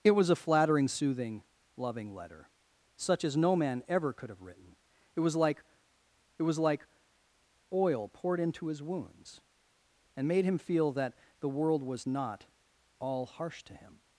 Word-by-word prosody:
It 210 - +10
was 195 -4 +6
a - - +8
flattering, 155 -3 +5
soothing, 125 -6 -2 0.3
loving 115 -4 -6
letter, 85 -4 -15 0.5
such 180 -2 +1
as 155 -3 0
no 175 +4 +6
man 135 -7 0
ever 175 -7 +1
could 125 - -13
have 100 -3 -16
written. 90 0 -20 0.4
It - - -2
was 165 0 +2
like 160 -3 +2 0.8
was 160 0 +2
like 155 -3 +2 0.9
oil 165 - +2
poured 180 -1 -2
into 165 0 -2
his 150 -2 -5
wounds, 175 0 -9 0.7
and 135 +3 -2
made 185 +2 +4
him 185 -2 +2
feel 160 -4 +1
that 130 -3 -2 0.3
the 145 - -2
world 155 +1 +1
was 130 -3 -6
not 135 0 -3 0.5
all 130 -1 -3
harsh 165 +5 -9
to - - -19
him. - - -23
150 Hz, 160 wpm, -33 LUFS, 125-165 Hz, 0.9 s, It